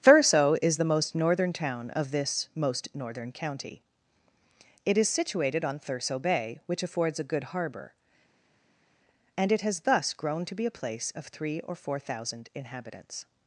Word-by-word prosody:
Thurso 160 - +10
is 165 -1 +4
the 165 - +2
most 155 -1 +2
northern 175 +3 +2
town 125 -8 -4
of 155 -3 -2
this 140 -2 0
most 135 -5 -1
northern 120 -2 -8
county. 145 -2 -8 1.0
It 200 +1 +2
is 220 -1 +6
situated 175 - 0
on 145 -2 -2
Thurso 135 -2 -3
Bay, 130 -7 -1
which 175 0 -2
affords 170 -3 -1
a 150 -4 -5
good 150 -3 -1
harbor, 165 +3 -6 1.4
and 190 +3 +2
it 215 -2 +4
has 205 -5 -1
thus 260 +7 +3
grown 155 +3 -3
to 200 - -8
be 225 +3 -3
a 235 - -1
place 115 - -5
of 155 -4 -10
three 155 +1 -5
or 180 - -8
four 140 -4 -5
thousand 115 -3 -7
inhabitants. 125 -5 -11
155 Hz, 165 wpm, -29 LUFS, 135-175 Hz, 1.4 s, Thurso